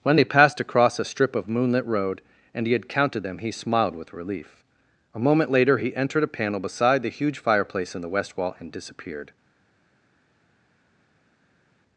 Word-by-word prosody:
When 145 +3 +4
they 140 -4 +7
passed 145 +2 +6
across 120 -2 +3
a - - -2
strip 135 -1 -1
of - - -4
moonlit 125 +2 0
road, 100 -4 -3 0.3
and 115 -1 -4
he 120 - +1
had 120 - -1
counted 140 -7 -1
them, 95 -2 -8
he 115 0 -6
smiled 115 -3 -1
with 80 -1 -14
relief. 95 +3 -10 0.6
A - - -10
moment 150 +3 +3
later 130 0 +5
he 120 +4 -5
entered 135 +4 0
a 150 - -2
panel 105 -3 -3
beside 120 +7 +1
the 115 - -4
huge 145 +3 -4
fireplace 100 -5 -1
in 90 - -8
the 85 - -9
west 100 +3 -4
wall 90 -1 -4
and 85 -1 -15
disappeared. 75 -1 -13
115 Hz, 175 wpm, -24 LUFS, 100-135 Hz, 0.6 s, they